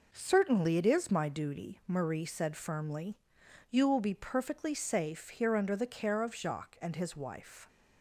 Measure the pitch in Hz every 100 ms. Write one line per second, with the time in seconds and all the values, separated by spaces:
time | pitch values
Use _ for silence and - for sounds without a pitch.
0 | _ - - 370 381 220 165 165 185 330
1 | - 175 151 147 147 143 - - - 185
2 | 160 160 160 - 160 156 - 156 151 151
3 | 180 208 _ _ - - - 247 277 269
4 | 202 190 - 262 254 302 320 294 - 208
5 | 156 160 - - 233 220 196 202 247 -
6 | 214 214 233 - 175 104 - - 175 160
7 | 175 147 131 - - - - _ _ _